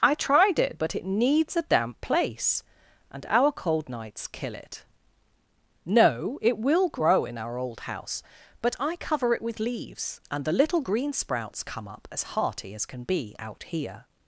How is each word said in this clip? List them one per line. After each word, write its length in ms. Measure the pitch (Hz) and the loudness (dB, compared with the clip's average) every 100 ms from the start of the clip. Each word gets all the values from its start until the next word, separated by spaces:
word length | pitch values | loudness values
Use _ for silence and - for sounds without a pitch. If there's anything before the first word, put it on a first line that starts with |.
"I 120 | 254 | 2
tried 420 | 294 - 285 403 285 | 2 4 4 6 4
it, 200 | 127 - | 0 0
but 160 | 156 | -4
it 100 | - | -2
needs 500 | 185 196 247 302 311 | -2 2 4 2 2
a 60 | 339 | -2
damp 400 | 320 127 117 - | 2 2 2 -8
place, 640 | - 311 269 117 - - _ _ _ _ _ | -2 0 0 -2 -2 -2 _ _ _ _ _
and 140 | 139 - | -12 0
our 220 | 226 285 | 4 4
cold 380 | - 175 160 151 | 2 0 0 -2
nights 380 | 120 110 - - | -8 -8 -12 -14
kill 280 | - 127 | -8 -8
it. 280 | 98 - - - _ _ _ _ _ _ _ _ _ | -8 -12 -16 -16 _ _ _ _ _ _ _ _ _
No, 540 | 156 220 180 120 170 277 | 2 8 8 6 -4 2
it 160 | 220 214 | 2 2
will 320 | 240 339 381 | 2 4 2
grow 360 | - 160 185 | 2 4 4
in 120 | 120 120 | 2 -4
our 200 | 113 123 | -4 -4
old 240 | 127 110 | -4 -6
house; 420 | - 98 101 - - - - - | -8 -8 -8 -10 -12 -20 -20 -2
but 140 | 240 - | -2 0
I 160 | 285 | -4
cover 380 | 349 - 302 240 | -4 -2 0 2
it 80 | 233 | 0
with 180 | 226 220 | -2 -2
leaves, 600 | 226 240 131 - - - - | -2 -2 -6 -8 -10 -10 -8
and 160 | 147 | -4
the 60 | 143 | 0
little 300 | 190 302 339 | 4 4 2
green 340 | 240 220 285 | 2 0 0
sprouts 500 | 269 - 123 110 - | -4 -2 -4 -4 -10
come 240 | - - 104 | -8 -8 -10
up 200 | 98 - | -12 -10
as 120 | - | -8
hearty 520 | - 214 160 101 98 | -4 -2 -2 -4 -10
as 100 | 104 | -8
can 180 | - 127 | -8 -8
be 320 | 120 185 107 - | -2 -2 -2 -8
out 240 | 110 - | -12 -12
here. 420 | - 165 110 107 - _ | -6 -4 -4 -8 -18 _